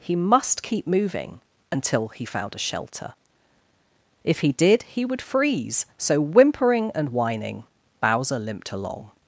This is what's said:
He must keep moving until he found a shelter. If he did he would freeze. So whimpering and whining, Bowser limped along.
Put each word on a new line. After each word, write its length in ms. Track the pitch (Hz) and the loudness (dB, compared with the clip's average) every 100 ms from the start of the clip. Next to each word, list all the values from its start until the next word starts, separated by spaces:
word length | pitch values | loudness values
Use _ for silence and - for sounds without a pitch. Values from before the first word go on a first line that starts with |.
He 140 | - | -2
must 480 | 175 180 254 - - | 0 4 4 4 -6
keep 240 | - 214 - | -2 -4 0
moving 520 | 185 202 92 - - _ _ _ | 0 0 -4 -10 -14 _ _ _
until 360 | 135 - 120 110 | -4 0 0 -2
he 160 | - | -8
found 300 | 120 - 101 | -8 -6 -6
a 40 | 104 | -6
shelter. 540 | - 87 - - - - _ _ _ _ _ _ _ _ _ _ | -6 -6 -8 -12 -14 -16 _ _ _ _ _ _ _ _ _ _
If 180 | - 160 | -2 2
he 100 | 151 | 0
did 320 | 131 175 233 - | 4 4 4 2
he 180 | - | -6
would 160 | 247 262 | -4 -4
freeze. 680 | - 269 294 208 110 - - _ | -2 0 0 -2 -4 -6 -8 _
So 240 | - 151 | 0 2
whimpering 720 | 151 196 285 - 247 240 220 | 4 6 6 6 2 2 -2
and 160 | - 147 | -4 -2
whining, 540 | 120 117 110 107 104 107 _ _ _ | -2 -2 -2 -6 -10 -14 _ _ _
Bowser 380 | 110 113 135 127 | 0 0 0 -4
limped 320 | 107 101 - | -4 -8 -8
along. 400 | 98 98 - 107 _ | -8 -6 -8 -14 _